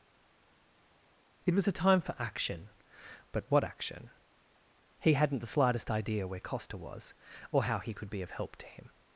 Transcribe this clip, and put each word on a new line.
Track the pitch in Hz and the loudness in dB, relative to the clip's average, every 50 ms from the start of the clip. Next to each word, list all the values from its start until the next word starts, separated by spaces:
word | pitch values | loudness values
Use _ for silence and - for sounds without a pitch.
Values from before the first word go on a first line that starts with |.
| _ _ _ _ _ _ _ _ _ _ _ _ _ _ _ _ _ _ _ _ _ _ _ _ _ _ _ _ - | _ _ _ _ _ _ _ _ _ _ _ _ _ _ _ _ _ _ _ _ _ _ _ _ _ _ _ _ 0
It | - 160 | 2 2
was | 196 - | 4 2
a | 202 | 2
time | - - 170 190 190 185 | 0 4 4 6 6 6
for | - - - | 4 -2 -4
action | - 120 107 - - - - 98 82 92 110 - _ _ _ - - - - - - - _ - | -4 -6 -6 -4 -4 -4 -4 -4 -6 -8 -14 -18 _ _ _ -20 -20 -18 -18 -18 -18 -18 _ -4
but | 110 - - | -4 0 4
what | 139 143 120 | 4 4 4
action? | - - - - - - - 120 - - _ _ _ _ _ _ _ _ _ _ _ _ _ _ _ _ _ | 2 -6 -8 -8 -8 -8 -10 -14 -16 -18 _ _ _ _ _ _ _ _ _ _ _ _ _ _ _ _ _
He | - 165 147 | 4 4 6
hadn't | 131 156 143 139 117 | 6 4 2 2 -2
the | 120 | -2
slightest | - - 147 135 123 117 117 - - | 0 2 4 4 4 4 0 0 0
idea | 110 110 107 113 110 104 95 | 0 0 0 0 0 0 0
where | 92 92 90 | -2 -4 -8
Costa | - - 135 120 - - - | -6 -4 -6 -6 -4 -8 -8
was | 92 85 73 - 104 - - - _ - - - - - - | -8 -8 -8 -10 -10 -12 -12 -14 _ -20 -20 -18 -18 -10 0
or | - 139 110 | 0 2 2
how | 107 117 98 | 2 -2 -2
he | - 117 101 | -2 -4 -6
could | - 113 98 | -6 -6 -6
be | - 98 | -4 -4
of | 92 - | -4 -4
help | - - 101 - - | -4 -6 -6 -6 -8
to | - - | -14 -14
him. | - - - - 120 _ _ _ _ _ | -14 -14 -18 -18 -20 _ _ _ _ _